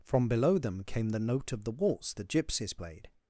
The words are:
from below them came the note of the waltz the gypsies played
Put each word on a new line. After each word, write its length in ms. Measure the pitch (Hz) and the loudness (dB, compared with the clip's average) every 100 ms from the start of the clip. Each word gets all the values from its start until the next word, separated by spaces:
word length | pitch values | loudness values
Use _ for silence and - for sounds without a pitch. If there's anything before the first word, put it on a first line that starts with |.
from 240 | - 131 120 | 2 2 4
below 300 | 117 143 190 | 4 4 4
them 260 | 123 92 | 0 -4
came 260 | 95 120 110 | -4 -2 0
the 100 | 110 | 0
note 320 | 113 131 - | 0 -2 -2
of 120 | 113 | -6
the 80 | 107 | -6
waltz 420 | 127 202 135 - | 0 0 0 -6
the 140 | - | -10
gypsies 520 | 98 156 156 - 107 | 0 0 0 -4 -6
played 360 | - 85 80 - _ | -8 -10 -12 -20 _